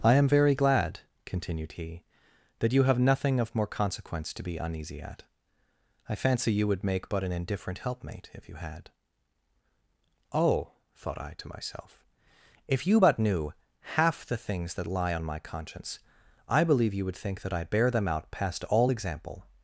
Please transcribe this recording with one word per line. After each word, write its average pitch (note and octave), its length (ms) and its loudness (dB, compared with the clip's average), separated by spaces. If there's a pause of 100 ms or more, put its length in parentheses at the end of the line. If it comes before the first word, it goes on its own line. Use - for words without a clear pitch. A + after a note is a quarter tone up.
I A#2+ 120 6
am C#3 120 6
very C#3+ 280 6
glad', C3+ 460 2 (240)
continued D#2+ 480 -4
he, E2 300 -10 (540)
'that A2+ 160 2
you C3+ 100 6
have B2+ 140 4
nothing C3 420 4
of A2+ 140 -2
more A2 140 0
consequence - 680 -4
to - 100 -10
be F2 140 -4
uneasy D#2 420 -6
at, - 260 -12 (840)
I G#2+ 60 0
fancy B2 360 2
you G#2 160 2
would G2+ 160 0
make F#2+ 240 0
but G2 160 0
an F#2 80 -2
indifferent F2+ 480 -4
helpmate - 540 -8
if - 160 -16
you F2 60 -12
had.' D#2+ 340 -10 (1400)
Oh! C3+ 380 2 (240)
thought C#2+ 260 -6
I D2 160 -10
to - 120 -14
myself, - 540 -12 (640)
if C3 200 -2
you G#3+ 120 6
but F#3+ 220 6
knew F2+ 360 0 (420)
half E3 280 2
the - 140 -4
things F2 380 -6
that - 100 -4
lie F2+ 300 -2
on E2 80 -4
my D#2+ 160 -6
conscience, - 580 -10 (500)
I C#3+ 160 2
believe A#2+ 300 4
you G2 120 -2
would F#2 120 -4
think G2 240 -6
that F#2 120 -4
I E2+ 100 -2
bear A2 260 2
them A2+ 180 0
out D#2 220 -2
past - 360 -6
all B2 260 2
example. E2+ 560 -6 (180)